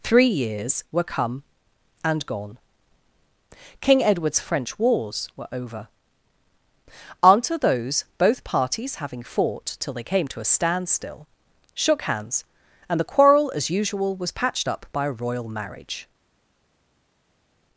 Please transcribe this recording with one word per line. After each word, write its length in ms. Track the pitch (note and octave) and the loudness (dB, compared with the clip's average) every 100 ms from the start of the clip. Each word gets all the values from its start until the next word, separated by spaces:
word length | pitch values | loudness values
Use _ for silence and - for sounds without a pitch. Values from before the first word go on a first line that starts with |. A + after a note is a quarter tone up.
Three 240 | - A#3 B3+ | 6 6 6
years 560 | F3 A2+ G#2 A#2 - - | 2 -2 -2 -4 -6 -2
were 120 | D#3+ | -4
come 400 | E3+ - A#2+ C3 _ _ _ _ _ _ | -2 -2 -2 -4 _ _ _ _ _ _
and 220 | D#3+ D#3 | -2 -2
gone. 320 | - A2 G#2 A2 _ _ _ _ _ _ _ _ _ - - - | -2 -6 -6 -14 _ _ _ _ _ _ _ _ _ -20 -20 -4
King 240 | - C4+ | 4 4
Edward's 360 | G#3+ F3+ D#3 - | 4 2 0 -2
French 380 | - D#3+ - - | -2 -2 -2 0
wars 520 | A#3 G3 G#2+ - - | 2 2 -2 -8 -10
were 120 | - - | -12 -8
over; 360 | B2+ B2 A2 G#2+ _ _ _ _ _ _ _ _ _ - - - - | -8 -8 -10 -12 _ _ _ _ _ _ _ _ _ -20 -20 -20 6
unto 340 | F3+ G#3 - E4 | 6 6 2 0
those 460 | G3 B2+ A#2+ C#3 - _ | 2 0 -2 -6 -8 _
both 260 | F#3+ C4 | 2 2
parties, 520 | - D#3+ B2+ - C4 | -2 -2 0 -4 -6
having 280 | - D3 B2 | -8 -8 -8
fought 540 | A#2+ - D3+ G#2 - - | -6 0 0 -2 -10 -8
till 140 | - | -8
they 100 | A#2+ | -8
came 240 | - F#3+ C#3+ | -2 0 0
to 100 | - | -4
a 60 | |
standstill, 840 | A2 - E3 F3+ F3+ - - D3 D3+ _ _ _ _ | -2 0 0 -2 -2 -4 -6 -12 -18 _ _ _ _
shook 300 | - - D4 | -2 2 2
hands, 400 | - A2 A2 - - _ _ _ - | 0 -4 -4 -8 -8 _ _ _ -4
and 100 | E3 | -2
the 60 | |
quarrel, 460 | - - C#4 C#4+ D4 | 2 6 8 8 4
as 140 | - - | -2 -2
usual, 460 | F#3 G#3+ G3 G3 | -2 -2 -2 -2
was 160 | F#3+ F3+ | -2 -6
patched 360 | - B3+ - - | -4 -4 -2 -4
up 200 | G#2 - | -6 -6
by 140 | C#3+ C#3+ | -4 -4
a 60 | |
royal 360 | A#2 B2 B2 A2+ | -4 -4 -4 -6
marriage. 600 | A2 G2 - - - - _ _ _ _ _ _ _ _ _ _ _ _ _ _ _ _ | -8 -8 -12 -12 -12 -12 _ _ _ _ _ _ _ _ _ _ _ _ _ _ _ _